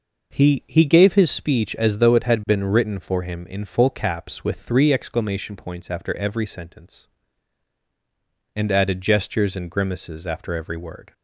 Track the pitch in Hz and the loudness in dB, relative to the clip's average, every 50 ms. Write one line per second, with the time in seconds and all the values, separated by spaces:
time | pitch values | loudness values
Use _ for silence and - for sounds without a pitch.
0 | _ _ _ _ _ _ - - 139 147 143 131 _ _ - 160 160 139 - 165 | _ _ _ _ _ _ 0 2 2 4 2 0 _ _ 2 2 4 6 6 6
1 | 185 196 - 202 180 - - - - 156 139 120 107 - - - 113 110 104 107 | 6 6 6 4 2 2 0 -6 -4 -2 0 0 -2 -4 -4 0 0 0 2 4
2 | 120 120 120 117 - 120 117 110 104 - 107 101 98 98 101 117 107 110 101 92 | 4 4 4 4 2 2 -2 0 2 0 0 0 2 2 2 2 0 0 -4 -8
3 | - - 95 92 87 90 87 85 87 - - 101 101 - - - 123 135 _ - | -4 -4 -4 -4 -4 -6 -8 -10 -10 -10 -10 -10 -10 -4 2 2 2 2 _ -2
4 | - 95 85 85 - - - - - - 104 - - - 117 131 147 151 139 123 | -4 -4 -4 -4 -10 -14 -16 -6 -4 -4 -4 -4 -6 0 2 2 4 2 2 0
5 | - - - 117 110 107 98 95 - - 104 - - 90 90 87 - - 90 85 | -4 -4 -4 -4 -2 -2 -4 -6 -6 -10 -12 -12 -10 -10 -10 -10 -8 -8 -8 -6
6 | - - - - 101 104 104 113 110 101 - - 85 85 - 85 85 _ - - | -4 -6 -4 -2 -4 -4 -2 -4 -6 -6 -6 -12 -14 -14 -16 -20 -20 _ -20 -20
7 | _ _ _ _ _ _ _ _ _ _ _ _ _ _ _ _ _ _ _ _ | _ _ _ _ _ _ _ _ _ _ _ _ _ _ _ _ _ _ _ _
8 | _ _ _ _ _ _ _ _ _ _ _ 107 107 104 98 98 98 92 92 92 | _ _ _ _ _ _ _ _ _ _ _ -4 -2 0 2 2 2 2 -2 -2
9 | 92 - 104 104 - - - 113 104 98 90 95 90 85 - 101 98 95 92 87 | 2 2 2 2 0 -2 -2 -2 -2 0 -2 -6 -10 -4 -4 -2 -2 -2 -4 -8
10 | - - 80 80 85 85 80 - - - 87 82 80 - 85 82 85 82 - - | -8 -12 -12 -10 -6 -6 -8 -6 -6 -6 -6 -6 -4 -6 -8 -8 -8 -12 -14 -14
11 | - - _ _ | -20 -20 _ _